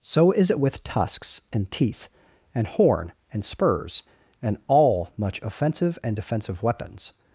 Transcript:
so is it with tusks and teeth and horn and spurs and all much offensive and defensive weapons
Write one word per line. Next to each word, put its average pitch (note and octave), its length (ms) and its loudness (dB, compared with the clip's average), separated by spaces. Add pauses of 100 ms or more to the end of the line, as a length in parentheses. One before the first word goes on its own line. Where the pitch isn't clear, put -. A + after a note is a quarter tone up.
so E3+ 300 4
is F#3+ 180 4
it - 100 0
with C#3+ 260 -2
tusks - 580 -2 (100)
and G2 200 -2
teeth - 380 -2 (460)
and A#2 120 0
horn F2 460 2 (180)
and G#2+ 120 -4
spurs - 600 0 (380)
and G#2+ 160 -2 (100)
all B2+ 500 4
much G2+ 240 -4
offensive D#3 640 -2
and A2+ 120 -2
defensive G#2 480 -6
weapons - 500 -4 (220)